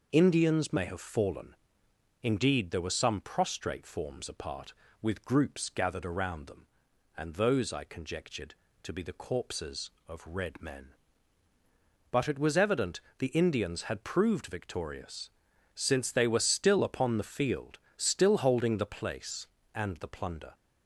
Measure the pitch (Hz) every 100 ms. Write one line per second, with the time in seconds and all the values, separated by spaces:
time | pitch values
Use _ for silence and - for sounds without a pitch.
0 | _ 147 185 165 160 156 143 - 90 92
1 | - 120 98 80 - - _ _ _ _
2 | _ _ 123 104 131 135 90 98 87 -
3 | 123 101 - - 185 - - 69 - -
4 | 76 67 - - 80 69 71 - - _
5 | 110 101 - 135 139 - - - 92 90
6 | 87 87 92 80 69 - - _ _ _
7 | _ - 82 80 113 135 104 73 73 -
8 | 80 80 - - 71 - _ _ - 82
9 | 85 - - 127 - - 76 69 - _
10 | - 80 82 87 87 - 80 69 67 _
11 | _ _ _ _ _ _ _ _ _ _
12 | _ 123 123 139 151 151 208 165 92 -
13 | _ _ 131 160 180 135 95 107 - 110
14 | - 170 226 180 - 87 - 90 80 69
15 | 62 - - _ _ _ _ - - 131
16 | 123 131 117 113 - - 196 202 110 -
17 | 127 110 104 - 117 73 60 - _ -
18 | - - 190 202 131 123 117 107 101 -
19 | 101 67 - - - _ _ 113 104 85
20 | 101 - 92 80 - - _ _